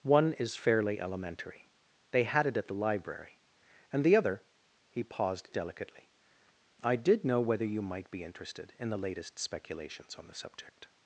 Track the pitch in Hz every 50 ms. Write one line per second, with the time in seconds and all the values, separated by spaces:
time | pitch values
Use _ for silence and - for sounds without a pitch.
0 | _ 135 143 147 160 160 - - 120 110 - - - 120 113 113 107 104 104 95
1 | 92 92 95 92 92 87 85 - - - - - - _ _ _ _ _ _ _
2 | _ _ - 127 117 107 120 151 151 143 113 113 - - 98 101 107 110 107 98
3 | 80 - 78 78 78 - - _ _ _ _ _ _ _ - - _ _ - 139
4 | 143 165 196 220 175 101 95 104 _ _ _ _ _ _ _ _ _ _ _ 123
5 | 107 _ - - 107 95 95 90 - - - 101 85 87 - - - - _ -
6 | _ _ _ _ _ _ _ _ _ _ _ _ _ _ _ _ - 120 127 117
7 | 117 180 214 220 180 135 123 120 120 113 113 104 117 107 104 107 101 95 90 95
8 | 95 - - 92 85 85 - - 92 - - - 87 92 - - 123 113 107 98
9 | 95 95 90 85 85 - _ - - - - 78 - - 80 80 78 71 - -
10 | - _ - - - - - - - - - - - - _ _ - _ _ _
11 | _